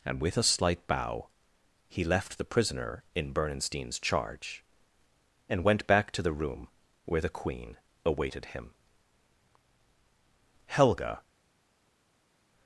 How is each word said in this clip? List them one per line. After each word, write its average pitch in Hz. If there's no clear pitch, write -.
And 65
with 80
a 117
slight -
bow 58
he -
left 87
the -
prisoner 62
in 71
Bernenstein's 69
charge, -
and 98
went 104
back 101
to -
the 85
room 73
where 80
the 78
queen 62
awaited 71
him. -
Helga 87